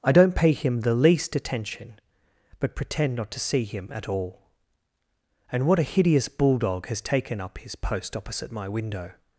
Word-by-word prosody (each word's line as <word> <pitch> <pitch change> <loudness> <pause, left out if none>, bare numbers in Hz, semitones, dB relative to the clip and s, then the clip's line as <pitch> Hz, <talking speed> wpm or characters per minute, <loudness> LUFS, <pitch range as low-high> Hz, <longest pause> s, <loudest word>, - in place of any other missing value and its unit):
I 135 - +5
don't 180 +3 +8
pay 165 -1 +5
him 125 -5 -1
the 115 0 +2
least 160 +4 +4
attention, 115 -4 -5 0.6
but - - -3
pretend 145 -5 -2
not 110 -3 -6
to - - -6
see 135 -4 +1
him 100 -2 -9
at 110 - -8
all. 95 -2 -4 1.1
"And 125 +2 0
what 185 +2 +5
a - - +5
hideous 155 - +3
bulldog 120 -10 +1
has 110 -3 -4
taken 130 -5 -2
up 95 -5 -10
his - - -11
post - - -5
opposite - - -7
my 105 -3 -7
window! 100 -4 -6
120 Hz, 180 wpm, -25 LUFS, 105-145 Hz, 1.1 s, don't